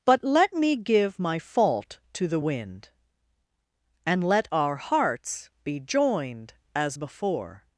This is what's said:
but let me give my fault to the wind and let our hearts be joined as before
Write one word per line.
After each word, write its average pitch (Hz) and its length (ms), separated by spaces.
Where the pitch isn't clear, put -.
but 254 180
let 330 320
me 311 220
give 208 440
my 165 200
fault 151 600
to 180 140
the 156 120
wind 117 540
and 180 180
let 196 280
our 143 260
hearts - 720
be 147 140
joined 139 760
as 147 220
before 143 720